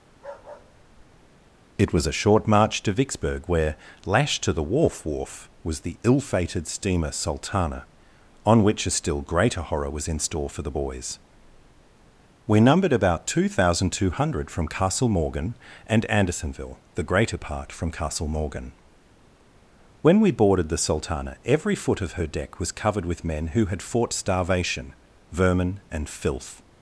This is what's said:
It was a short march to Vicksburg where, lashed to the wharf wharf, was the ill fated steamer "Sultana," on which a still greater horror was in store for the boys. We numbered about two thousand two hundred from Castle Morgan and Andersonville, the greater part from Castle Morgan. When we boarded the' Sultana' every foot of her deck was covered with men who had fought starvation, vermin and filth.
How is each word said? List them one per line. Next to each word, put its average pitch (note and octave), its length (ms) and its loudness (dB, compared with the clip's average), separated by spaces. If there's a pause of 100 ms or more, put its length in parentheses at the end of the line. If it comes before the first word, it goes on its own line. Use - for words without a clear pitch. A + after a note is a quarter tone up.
(1800)
It F#2+ 140 2
was D#2 140 2
a D#2 60 0
short G#2 360 4
march G#2+ 360 4
to G#2 100 -2
Vicksburg D2 540 -4
where, D#2+ 280 2 (300)
lashed B2 380 0
to G2 100 0
the E2 100 -2
wharf A#2 420 0
wharf, C#2 440 -8 (120)
was D#2 200 -6
the E2+ 220 -10
ill C3 180 4
fated F2+ 460 -4
steamer E2+ 440 -2
"Sultana," D2+ 720 -4 (600)
on A2+ 180 8
which G#2+ 220 2
a F#2+ 40 0
still D2 300 -2
greater E2+ 420 0
horror C#2+ 280 -4
was D2 180 -6
in D#2+ 100 -2
store D2 300 -4
for - 140 -10
the C#2+ 100 -6
boys. C2 500 -6 (1300)
We G#2+ 160 6
numbered D3+ 320 6
about F#2 340 2
two F#3+ 220 0
thousand F2+ 420 2
two F#2+ 200 0
hundred C3+ 400 -4
from D#2+ 160 -4
Castle F#2+ 420 0
Morgan D#2+ 460 -2 (320)
and A2 200 2
Andersonville, D#2 720 -2 (140)
the D#2+ 160 -4
greater F#2 300 2
part C#2 340 -10
from E2+ 180 -4
Castle D#2 360 -4
Morgan. D2 460 -4 (1300)
When F3+ 180 8
we G3 120 6
boarded G2 360 4
the' D#2+ 80 0 (100)
Sultana' D2+ 580 -4
every D#3 320 0
foot - 260 -2
of E2+ 100 -6
her F2 140 -4
deck C#2+ 320 -8
was F2+ 140 -4
covered G2+ 340 -2
with F2 180 -4
men D#2+ 220 -2
who G#2+ 200 2
had E2 140 -6
fought - 320 -2
starvation, F2+ 840 -2 (360)
vermin F2+ 500 2 (100)
and D2+ 160 -6
filth. - 560 -8 (180)